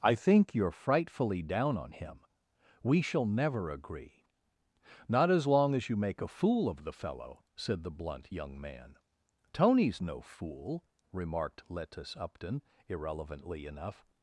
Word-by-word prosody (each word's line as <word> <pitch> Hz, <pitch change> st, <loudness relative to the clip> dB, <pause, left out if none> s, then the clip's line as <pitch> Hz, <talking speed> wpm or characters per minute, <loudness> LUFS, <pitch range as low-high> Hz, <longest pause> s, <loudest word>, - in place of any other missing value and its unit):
"I 120 Hz, -, +7 dB
think 200 Hz, -, +6 dB
you're 100 Hz, -6 st, +2 dB
frightfully 130 Hz, -, +1 dB
down 80 Hz, -, 0 dB
on -, -, -10 dB
him; -, -, -13 dB, 0.6 s
we 150 Hz, +9 st, +4 dB
shall 125 Hz, -, +1 dB
never 115 Hz, -, 0 dB
agree." 75 Hz, -2 st, -12 dB, 0.8 s
"Not 125 Hz, +10 st, +5 dB
as 175 Hz, -5 st, +5 dB
long 140 Hz, 0 st, +6 dB
as 130 Hz, -, -2 dB
you 120 Hz, -, 0 dB
make 100 Hz, -2 st, -2 dB
a -, -, -3 dB
fool 215 Hz, +4 st, +2 dB
of -, -, -5 dB
the -, -, -7 dB
fellow," -, -, -10 dB
said 80 Hz, -, -3 dB
the 90 Hz, -, -7 dB
blunt 75 Hz, -, -9 dB
young 70 Hz, 0 st, -9 dB
man. 65 Hz, -4 st, -13 dB, 0.6 s
"Tony's 230 Hz, +7 st, +5 dB
no 85 Hz, -, -6 dB
fool," 85 Hz, -, -9 dB, 0.3 s
remarked 85 Hz, -3 st, -5 dB
Lettice -, -, -9 dB
Upton, 135 Hz, +5 st, -7 dB, 0.3 s
irrelevantly 75 Hz, -3 st, -8 dB
enough. 75 Hz, -1 st, -11 dB
105 Hz, 150 wpm, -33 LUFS, -, 0.8 s, I